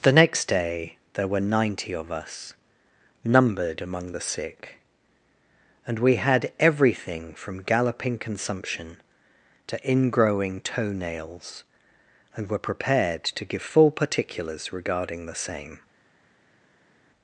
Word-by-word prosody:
The 135 - +8
next 160 +3 +7
day 85 -1 -2 0.2
there 100 - -1
were 100 +1 0
ninety 105 0 0
of 80 +2 -7
us 80 -1 -9 0.7
numbered 115 -9 +3
among 90 0 -8
the - - -7
sick, - - -6 1.1
and 115 -2 -4
we 130 +1 +6
had 130 -1 +2
everything 115 - +3
from 95 +1 -11
galloping 120 +2 +1
consumption 95 -6 -6 0.7
to - - -4
ingrowing 110 -7 +2
toe 105 -5 -2
nails, 85 -2 -9 0.7
and - - -8
were - - 0
prepared 90 - 0
to - - -2
give - - -6
full 155 -1 +7
particulars 85 - -3
regarding 90 -2 -4
the 85 - -11
same. - - -7
100 Hz, 115 wpm, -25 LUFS, 85-125 Hz, 1.1 s, The